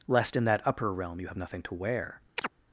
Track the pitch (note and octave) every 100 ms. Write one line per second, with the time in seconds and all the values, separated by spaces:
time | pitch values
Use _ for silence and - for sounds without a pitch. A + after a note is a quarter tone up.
0 | - B2+ A2 C3 A2+ G#2+ - - A2 F#2
1 | F2 F2 F2 E2+ F2 F#2 - F2+ G2+ A#2+
2 | - - _ - - _ _